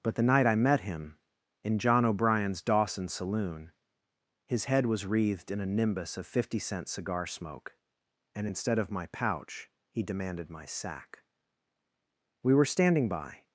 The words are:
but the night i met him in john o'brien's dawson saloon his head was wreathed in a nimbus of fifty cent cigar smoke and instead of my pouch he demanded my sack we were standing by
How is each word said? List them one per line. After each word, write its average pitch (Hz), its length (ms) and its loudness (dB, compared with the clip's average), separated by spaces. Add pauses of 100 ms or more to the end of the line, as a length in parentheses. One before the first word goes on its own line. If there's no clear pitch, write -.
but 110 120 0
the 113 80 2
night 127 240 6
i 110 80 4
met 131 260 4
him 78 360 -8 (460)
in 110 140 0
john 120 280 4
o'brien's 107 580 0
dawson 104 440 2
saloon 90 640 -4 (760)
his 120 180 -2
head 131 220 2
was 104 200 0
wreathed 104 460 0
in 101 80 -4
a 98 60 -4
nimbus 98 500 -2
of 90 100 -8
fifty 117 340 -2
cent 92 280 -6
cigar 87 380 -6
smoke - 500 -12 (600)
and 104 100 -4
instead 107 340 -2
of 104 120 -2
my 90 160 -6
pouch - 640 -6 (200)
he 117 120 -4
demanded 92 480 -6
my 78 160 -12
sack - 580 -12 (1160)
we 131 120 6
were 143 120 6
standing 170 420 4
by 76 360 -6 (100)